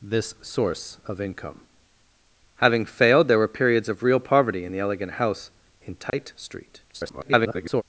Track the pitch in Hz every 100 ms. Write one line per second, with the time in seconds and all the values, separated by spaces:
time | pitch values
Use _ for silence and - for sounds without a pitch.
0 | 101 110 - - - - 104 78 - -
1 | - 95 98 90 80 - _ _ _ _
2 | _ _ _ _ _ _ 123 117 107 -
3 | 120 139 147 110 107 - 127 113 107 98
4 | 123 127 127 139 120 95 90 95 101 98
5 | 92 101 117 98 - _ _ _ - 90
6 | - 139 - - - - - - _ -
7 | 85 67 - 120 110 90 85 131